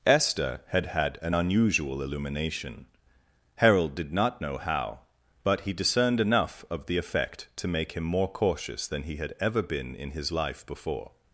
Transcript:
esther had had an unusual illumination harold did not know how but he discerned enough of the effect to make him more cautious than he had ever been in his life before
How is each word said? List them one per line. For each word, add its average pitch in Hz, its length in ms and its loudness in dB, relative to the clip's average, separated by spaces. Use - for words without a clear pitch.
esther 80 640 2
had 90 180 0
had 76 340 -2
an 85 140 0
unusual 85 680 2
illumination 71 840 -4
harold 90 400 6
did 78 180 -4
not 107 260 0
know 69 180 -4
how 64 420 -4
but 98 180 2
he 98 120 -4
discerned 120 480 2
enough 104 480 2
of 82 160 -6
the 87 100 -2
effect - 640 -2
to 95 100 -4
make 82 240 0
him 82 120 -4
more 90 260 0
cautious - 580 -2
than 71 160 -4
he 76 140 -8
had 76 240 -6
ever 110 200 0
been 65 340 -4
in 71 160 -8
his 73 200 -6
life 78 340 -4
before 71 460 -6